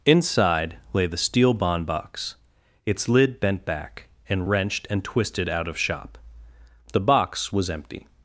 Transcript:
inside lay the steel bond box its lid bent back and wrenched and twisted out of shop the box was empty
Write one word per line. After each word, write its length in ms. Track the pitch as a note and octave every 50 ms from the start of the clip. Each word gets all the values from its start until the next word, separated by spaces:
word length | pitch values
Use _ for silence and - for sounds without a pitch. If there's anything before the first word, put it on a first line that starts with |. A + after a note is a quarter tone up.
| _
inside 720 | C#3+ D#3 F3 E3+ - - A#2+ G2+ F2 E2+ D#2+ E2 E2 - - - - -
lay 120 | G2 F#2
the 100 | E2+ E2
steel 380 | E2+ - - - B2 B2 B2+ A#2+
bond 320 | G2+ G2 F2 F2 E2+ E2
box 500 | D#2 D#2+ D#2+ - - - - - - - _ _ _ _ _ _ _ _ _ _
its 200 | G#2+ G2 - -
lid 320 | - A#2 B2+ C3+ C3 B2+ -
bent 260 | - G2 G2 F2+ -
back 420 | - D#2+ D2 - - - - - _ _ _ _
and 220 | - G2+ F#2+ F2+
wrenched 400 | G2 G2+ G2 F#2+ G#2 - - - -
and 140 | G#2 G2+ F#2+
twisted 460 | - - A#2 G#2 - - - F2+ D#2+
out 180 | E2 E2 E2
of 100 | E2 D#2
shop 400 | - - - D#2+ - - - - - - - - - - - - - - - - _ _ -
the 80 | - G#2+
box 520 | F#2+ A#2 C#3 B2+ F#2 - - - - -
was 180 | G#2 G2 F#2 F2
empty 360 | D#2+ D#2 D2+ _ - - - _ _ _